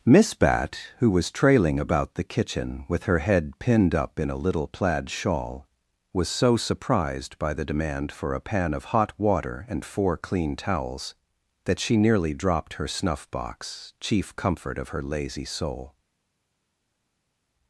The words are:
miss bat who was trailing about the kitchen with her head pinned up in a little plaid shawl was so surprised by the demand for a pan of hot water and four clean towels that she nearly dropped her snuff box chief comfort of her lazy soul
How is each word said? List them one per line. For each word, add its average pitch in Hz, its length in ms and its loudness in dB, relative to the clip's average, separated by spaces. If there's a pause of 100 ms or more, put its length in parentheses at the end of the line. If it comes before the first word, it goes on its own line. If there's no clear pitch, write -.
miss 185 280 10
bat 64 460 0 (180)
who 117 140 4
was 90 180 2
trailing 95 500 4
about 73 360 0
the - 80 -4
kitchen 65 640 -4
with 85 160 -2
her 85 160 2
head 82 400 0
pinned 110 340 4
up 76 260 -2
in 73 120 -2
a 67 100 -6
little 82 240 0
plaid 73 460 -2
shawl 67 560 -4 (440)
was 90 160 0
so 123 300 2
surprised 80 800 -2
by 76 160 -2
the 71 120 -4
demand 73 460 -2
for 71 220 -6
a 67 80 -4
pan 87 320 -2
of 69 120 -6
hot 110 340 0
water 80 500 -2
and 85 160 -6
four 95 320 -2
clean 80 380 -2
towels 67 580 -6 (520)
that 92 140 0
she - 180 0
nearly 104 360 4
dropped 80 400 -2
her 73 140 -6
snuff - 420 -4
box - 720 -10
chief - 360 -2
comfort 80 440 -4
of 67 100 -10
her 78 140 -6
lazy 69 420 -6
soul 65 480 -8 (1800)